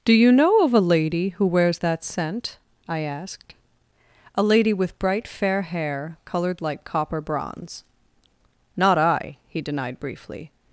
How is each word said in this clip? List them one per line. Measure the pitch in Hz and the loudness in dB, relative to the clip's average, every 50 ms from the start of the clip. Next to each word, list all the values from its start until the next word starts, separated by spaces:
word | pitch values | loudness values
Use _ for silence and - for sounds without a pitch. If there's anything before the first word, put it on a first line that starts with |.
| _ | _
"Do | - 226 | 4 6
you | 220 233 247 | 6 8 8
know | 247 262 302 359 427 453 359 | 8 6 6 6 6 4 4
of | 269 240 | 4 4
a | 226 | 2
lady | 190 175 175 160 156 156 156 165 180 196 | 4 4 2 2 2 0 -2 -2 -4 -4
who | - - 202 | -2 0 0
wears | 185 170 180 175 175 170 | 2 2 2 2 2 0
that | - - 170 165 160 - | 0 -2 -2 -2 -4 -8
scent?" | - - - 165 156 185 240 - - - _ _ _ _ _ _ | -10 -6 -6 -4 -4 -6 -8 -10 -10 -14 _ _ _ _ _ _
I | - 165 160 | -8 -6 -6
asked. | 156 147 143 147 180 190 - - - - - _ _ _ _ _ _ _ _ _ _ _ _ _ _ - _ | -6 -6 -8 -8 -10 -14 -16 -18 -20 -20 -20 _ _ _ _ _ _ _ _ _ _ _ _ _ _ -8 _
"A | - 208 | -2 2
lady | 208 214 226 214 220 208 | 4 4 4 4 2 0
with | 185 185 175 - _ | 0 -2 -4 -4 _
bright | - 185 190 220 233 | -2 -2 -2 -2 -6
fair | - - - 208 190 190 196 185 | -10 -6 -4 -2 -2 0 -2 -4
hair, | 160 170 170 156 147 143 139 147 165 160 _ _ | -4 -6 -4 -4 -4 -4 -6 -8 -10 -14 _ _
colored | - - 175 175 180 180 - | -6 -4 -4 -2 -2 -4 -4
like | 165 151 143 - _ | -6 -6 -6 -8 _
copper | - - 160 156 - 170 156 | -6 -4 -4 -4 -2 -6 -8
bronze?" | 151 160 156 139 - - - - 175 160 - - _ _ _ _ _ _ _ _ _ _ _ _ _ _ _ _ _ _ _ | -6 -4 -6 -6 -6 -8 -12 -12 -14 -14 -16 -20 _ _ _ _ _ _ _ _ _ _ _ _ _ _ _ _ _ _ _
"Not | - 185 196 180 | 0 2 2 4
I!" | 156 156 170 156 - - - 139 _ _ | 4 2 2 0 0 -4 -10 -16 _ _
he | _ _ 165 | _ _ -6
denied | 147 151 147 143 131 123 131 _ | -6 -4 -6 -4 -6 -6 -8 _
briefly. | 143 139 - - - - - - 156 - _ _ _ _ | -10 -10 -10 -12 -14 -14 -14 -14 -14 -18 _ _ _ _